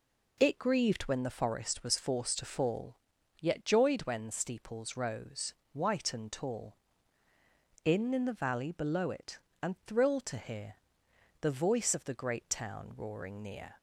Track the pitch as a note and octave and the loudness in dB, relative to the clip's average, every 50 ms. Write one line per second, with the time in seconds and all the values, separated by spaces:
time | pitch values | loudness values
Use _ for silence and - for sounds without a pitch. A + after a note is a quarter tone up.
0 | _ _ _ _ _ _ _ _ C4+ D4 - _ - B3 C4 B3+ B3 A3 F3+ - | _ _ _ _ _ _ _ _ 6 6 6 _ 0 2 4 4 6 4 4 2
1 | - - C3+ B2+ B2+ B2+ - - C3+ A#2 A2+ - A2+ - - - - A#2+ - - | 2 0 0 0 0 -4 -2 0 0 0 0 -2 -4 -6 -6 -4 -2 -2 -2 0
2 | - - C3 B2 A#2+ - - - - - - - C#3 A#2+ A2+ - - A2+ - _ | 0 0 0 0 0 -2 -4 -4 -4 -6 -2 0 0 2 0 -2 -8 -10 -16 _
3 | _ _ _ _ _ _ _ - - E3 - - - - G#3 A3 B3+ C#4+ C#4+ A3+ | _ _ _ _ _ _ _ -2 0 0 0 0 2 4 6 6 6 6 4 0
4 | - - A#2+ A2 A2 A2+ - - - - A#2+ A2 _ - A#2+ A2+ A2 - - B2+ | -2 -2 -2 -2 -4 -6 -4 -4 -4 -4 -4 -8 _ -10 -10 -8 -8 -8 -4 -2
5 | B2 A#2 A2 A#2 B2 B2 C3+ - - - - _ _ _ _ C3+ E3 G#3 G#3+ - | -2 -2 -2 -4 -8 -10 -8 -6 -8 -8 -8 _ _ _ _ -2 0 0 0 0
6 | - - - A#2 A2 G#2+ - - - C3+ A#2 A2 A2 A2 - _ _ _ _ _ | -2 -4 -4 -4 -8 -8 -8 -6 -4 -4 -4 -6 -8 -12 -16 _ _ _ _ _
7 | _ _ _ _ _ _ _ _ _ _ _ _ _ _ _ - _ D#3 E3 G3 | _ _ _ _ _ _ _ _ _ _ _ _ _ _ _ 0 _ 4 4 6
8 | A3+ B3 C4 C4 B3+ B3+ A3 - C#3+ C3 B2+ A#2+ C3 D3+ F3 - C#3+ D3 D#3 F3+ | 4 2 0 2 0 0 -2 -2 0 0 0 0 -2 -4 -4 -2 0 0 2 2
9 | F#3 D3 G#2+ - - - - - _ _ _ _ - E3+ F#3 _ _ - G#3+ A3+ | 2 0 -2 -4 -8 -14 -14 -14 _ _ _ _ -4 -4 -4 _ _ -2 2 4
10 | B3+ C#4+ C#4 C4+ - - - G#2+ - - A#2 G#2 G#2 G#2 - _ _ _ _ _ | 4 4 4 0 -2 -6 -8 -8 -6 -6 -8 -8 -8 -10 -14 _ _ _ _ _
11 | _ _ _ _ _ _ _ _ - D#3 C#3 B2+ E3 F#3+ A#3 B3 G#3 - - D3+ | _ _ _ _ _ _ _ _ -2 -2 0 2 4 4 4 4 2 0 0 0
12 | - - B2+ - - B2 A#2+ - _ _ - - A#2 G#2 G2+ G#2 G#2 G#2 A2+ B2+ | -2 -6 -6 -2 -2 -2 -2 -2 _ _ -6 -4 -4 -6 -6 -8 -10 -10 -10 -8
13 | A2 G#2+ G#2+ G#2+ F3+ F#2+ G3+ G#3 G#2+ G2+ G2+ - E3+ - - - | -8 -6 -6 -6 -8 -8 -8 -8 -8 -8 -8 -10 -12 -14 -16 -18